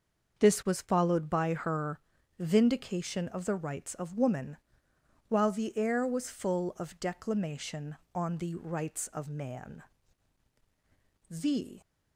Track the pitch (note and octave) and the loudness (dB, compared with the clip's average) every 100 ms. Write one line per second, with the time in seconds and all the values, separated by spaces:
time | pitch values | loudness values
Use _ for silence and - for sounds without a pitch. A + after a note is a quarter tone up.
0 | _ _ _ _ G#3 - F#3+ F#3 - F3+ | _ _ _ _ 6 8 0 -2 2 4
1 | F3 F3 D#3 E3 D#3+ E3 E3 D#3 D3+ D3 | 4 2 2 0 0 0 0 -2 -2 -6
2 | _ _ _ - E3+ G#3 A#3+ B3+ - F3+ | _ _ _ -8 4 6 6 4 -2 -6
3 | - F#3+ F3 F#3 F3+ G3 D#3 C#3+ - - | -4 -4 -4 -4 -2 -2 -4 -6 -10 -8
4 | F3 G3 B3+ D#3+ C3+ D3 _ _ _ _ | -8 2 2 2 -4 -14 _ _ _ _
5 | _ _ _ G#3+ G#3+ G3+ A3 - A3+ A#3+ | _ _ _ 2 2 2 -2 0 0 2
6 | B3+ B3 B3 - G3 F3+ F3+ - E3 - | 0 -2 -4 -4 0 0 -2 -4 -10 -4
7 | F3+ F3+ - G#3+ E3+ D3 - D3+ D3 D3+ | -6 -4 -2 -2 -2 -6 -8 -8 -8 -12
8 | _ F3+ E3+ E3 E3+ E3+ D#3+ E3 D#3 - | _ -4 -2 -2 -4 -6 -6 -4 -4 -6
9 | - D#3 D3 D3 C3+ B2 - E3 - _ | -6 -6 -6 -6 -8 -10 -12 -16 -20 _
10 | _ _ _ _ _ _ _ _ _ _ | _ _ _ _ _ _ _ _ _ _
11 | _ _ _ E3 D4 C4 - - _ _ | _ _ _ -4 0 0 -2 -12 _ _
12 | _ | _